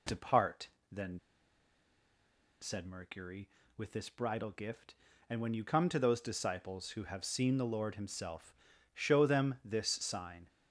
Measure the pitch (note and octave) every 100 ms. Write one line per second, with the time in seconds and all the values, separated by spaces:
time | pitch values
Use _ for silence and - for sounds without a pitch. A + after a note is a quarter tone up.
0 | - G#2 - B2+ F#2+ - - _ _ F#2+
1 | F#2+ F2+ _ _ _ _ _ _ _ _
2 | _ _ _ _ _ _ - G2 F2 F#2
3 | F2+ G2 F2+ F#2+ G2 _ _ - G#2 A2
4 | - - A#2 A2 G#2+ G2 G#2 A#2 - -
5 | _ _ _ A#2 A#2 A2+ G#2+ D#3 F3 D3+
6 | B2+ A#2 - G#2+ G#2 F2+ - F#2+ - -
7 | F#2+ G2 - - B2+ C3 A#2+ A2 G#2+ G#2
8 | G2+ - F2+ E2 - _ - - _ -
9 | - D3 D3 C#3 C3+ B2+ G#2 G#2+ G2+ -
10 | - G2+ F2 F2 F2 _ _